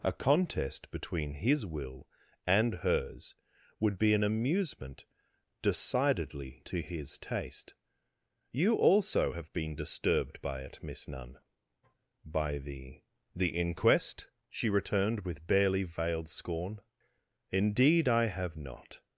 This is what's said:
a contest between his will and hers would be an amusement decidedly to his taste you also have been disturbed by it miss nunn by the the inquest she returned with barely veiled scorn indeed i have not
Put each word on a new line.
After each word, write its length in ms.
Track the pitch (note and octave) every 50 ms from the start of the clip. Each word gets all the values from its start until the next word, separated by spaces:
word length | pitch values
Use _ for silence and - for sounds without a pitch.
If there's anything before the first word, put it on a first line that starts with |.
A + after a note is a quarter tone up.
| -
a 80 | F#2+
contest 760 | - _ - C#3 D3 F3 F#3 - - E2 C#2+ C2 - - - -
between 460 | - D#2 - - - E2 D2+ D2 C#2+
his 300 | C#2 E2+ A#2+ D3 D3+ A#2
will 420 | F2+ D#2 D2 C2+ C2 D#2+ - - _ _ _ _ _ _ _ _
and 280 | - F#2 G#2 A2+ A#2+ G2+
hers 600 | E2+ - F#2 E2+ D2 C2+ C2+ - B1 - - - _ _ _ _ _ _ _ _ _
would 200 | G#2+ G#2+ G2+ F#2
be 160 | A2 G#2+ G#2+
an 80 | G#2 G#2+
amusement 800 | G#2 G#2+ A2 A#2 C3 E3 G3+ F#3+ - - _ - C2+ C2+ - - _ _ _ _ _ _ _ _ _ _ _
decidedly 1000 | - G#2 F#2 - - - - B2 C#3 C#3+ B2 F#2 D#2 C#2+ - C#2+ C#2 C2 B1+ - _
to 160 | - - F2
his 380 | D2+ - F2 D#2+ D2 - - -
taste 560 | - - B2 G#2 D2+ B1+ - - - - - _ _ _ _ _ _ _ _ _ _ _ _ _ _ _
you 240 | - B2 E3 G#3+ A#3
also 580 | - B2 D#3 F#3+ G#3 F#3 - - G2 D#2 C#2
have 220 | - E2+ D#2 -
been 220 | _ F2 D#2+ D#2 D2+
disturbed 680 | D2 D2+ - - - - F#2+ E2 D#2 C#2 C2+ - -
by 200 | - C#2+ C2+ C2+
it 200 | C2+ C2 - -
miss 260 | - D#2 C#2 - - -
nunn 300 | C#2+ C2 B1 B1 C2 - _ _ _ _ _ _ _ _ _ _ _ _ _ _ _ _ _
by 340 | D#2 D#2+ E2 D2+ D2+ D2 C#2+
the 440 | C2+ C#2+ C#2 C2+ C2 C2 C2+ - _ _ _ _ _ _ _
the 140 | F2 F#2 E2
inquest 800 | - E2+ F2 F2 F2 - - A2+ C3+ F3 - - - - - _ _ _ _ _
she 200 | - - - A2
returned 520 | G2+ G2+ - - G#2 G2 G2 G#2+ A#2 G#2+
with 280 | F2+ F2+ E2 - D#2+ -
barely 340 | G2 G2 G2+ G2 F#2+ F#2+
veiled 460 | G2 E2+ - - E2 E2+ E2 D#2+ E2 D#2+
scorn 500 | - - - - E2+ E2 F2 G2 A2 G#2+ _ _ _ _ _ _ _ _ _ _ _ _ _ _
indeed 560 | - F#2+ G#2 G#2+ G#2 A#2+ B2+ D3 E3+ E3+ D3
i 200 | C3 A#2 A#2 A#2
have 300 | A2 F2 F#2+ F#2 E2+ D#2+
not 440 | E2 C#2+ C2 A#1+ - - - - - _ _ _